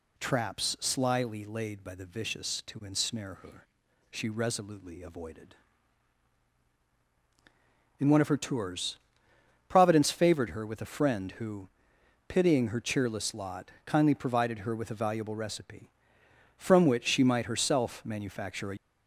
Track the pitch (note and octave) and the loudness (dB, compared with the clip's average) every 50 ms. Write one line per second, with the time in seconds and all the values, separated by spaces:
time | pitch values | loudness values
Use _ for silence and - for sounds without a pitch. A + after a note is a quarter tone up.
0 | _ _ _ _ - - C#3 B2 A2+ G2 F#2 - - - - _ - - - C3+ | _ _ _ _ -4 -2 -2 -2 -2 -4 -6 -6 -4 -4 -4 _ -4 -4 -2 0
1 | B2+ B2+ B2 B2+ B2+ A#2 G#2+ G#2+ G#2 G#2 G#2+ A2+ A2+ G#2+ G#2 G2 F#2+ F#2+ F#2 F#2 | 0 0 2 0 -2 -4 -6 -10 -12 -8 -8 -6 -6 -6 -8 -10 -12 -14 -14 -14
2 | F#2+ F2+ F2 A2+ G#2+ - - - - - - - - - - A2 G#2 G2 G2 - | -16 -12 -10 -8 -6 -6 -8 -8 -6 -8 -8 -8 -10 -14 -16 -14 -14 -8 -4 -4
3 | - - - A2+ G2+ F#2+ F2+ - - - - - _ _ _ _ _ _ _ _ | -4 -4 -4 -8 -8 -10 -12 -16 -18 -20 -20 -20 _ _ _ _ _ _ _ _
4 | _ _ - - - A2 G#2+ A2+ A#2 A#2 - - G#2 G2 G#2 G2 F2+ F2+ E2+ E2 | _ _ -10 -6 -6 -4 -2 -2 -2 -2 -2 -4 -8 -10 -14 -14 -14 -16 -14 -14
5 | E2+ E2+ E2+ F2 E2 D#2+ D#2 D#2+ D#2+ - - _ _ _ _ _ _ _ _ _ | -14 -14 -12 -12 -12 -12 -14 -18 -20 -20 -20 _ _ _ _ _ _ _ _ _
6 | _ _ _ _ _ _ _ _ _ _ _ _ _ _ _ _ _ _ _ _ | _ _ _ _ _ _ _ _ _ _ _ _ _ _ _ _ _ _ _ _
7 | _ _ _ _ _ _ _ _ _ - _ _ _ _ _ _ _ _ _ _ | _ _ _ _ _ _ _ _ _ -20 _ _ _ _ _ _ _ _ _ _
8 | C3+ C#3+ D3+ D3+ D3 - D3+ C3 - - D3 A#2+ G2+ F2+ F2+ - - - - _ | 4 6 6 6 6 4 0 -2 -2 -6 -4 -6 -6 -6 -6 -6 -8 -8 -8 _
9 | _ _ _ _ _ _ _ _ _ _ _ _ _ _ - F#3+ F3+ F3+ E3 D3+ | _ _ _ _ _ _ _ _ _ _ _ _ _ _ 6 8 8 10 8 6
10 | C#3+ - - - F3 E3+ E3+ D3 B2 G#2+ - A2+ A2 G#2+ A2 - A2 - - - | 6 4 2 4 4 4 4 4 0 -4 -4 -8 -8 -8 -8 -8 -10 -12 -2 0
11 | D3+ C#3+ A#2+ G2 F#2+ F#2 - - A#2 G#2+ G#2 G2+ F#2 - _ _ _ _ _ _ | 0 0 0 -2 -4 -8 -8 -8 -8 -8 -8 -10 -12 -16 _ _ _ _ _ _
12 | _ _ _ _ _ _ - F#3 F3+ F3+ D#3 C3 A#2+ G#2+ A2+ A#2+ - - - C#3+ | _ _ _ _ _ _ 0 2 4 6 4 4 2 0 -2 -4 -4 -2 0 0
13 | B2+ A#2 A2 G2+ - - - G#2+ G2 F#2 F2+ F#2 G2+ - - - _ - - D3+ | 0 0 -2 -4 -6 -6 -6 -8 -8 -8 -10 -12 -14 -16 -20 -20 _ 0 2 4
14 | D3+ D3+ C#3 - - C3+ A#2+ A#2+ A#2+ A#2 A#2 G#2 F#2+ A#2 A2+ A2 A2+ - A#2 G2+ | 4 4 2 2 -2 0 2 2 2 0 -2 -6 -4 -6 -4 -4 -6 -8 -4 -4
15 | A#2 G#2+ A2 A2+ G#2+ G#2 G#2+ G#2+ A2 G#2+ - - G#2+ - G#2+ - A#2+ _ _ _ | -2 -2 -2 -4 -6 -6 -6 -6 -6 -8 -8 -12 -14 -18 -20 -20 -20 _ _ _
16 | _ _ _ _ _ _ _ _ _ _ _ _ - - F#3+ F3+ F3+ D3 A#2+ A#2+ | _ _ _ _ _ _ _ _ _ _ _ _ 4 6 8 8 8 6 4 2
17 | - - - - C3 B2+ B2 A#2+ A2+ - A2+ - - - D#3 C3 A#2+ - - - | 0 0 2 4 4 4 4 2 -2 -4 -2 -2 0 2 2 0 0 -2 -6 -12
18 | - A#2 A2 G#2 G2+ G2 - - G#2 F#2 - - A2+ G2 G2 G2+ _ _ _ _ | -10 -8 -6 -6 -6 -8 -8 -8 -10 -8 -8 -8 -8 -8 -8 -10 _ _ _ _
19 | _ | _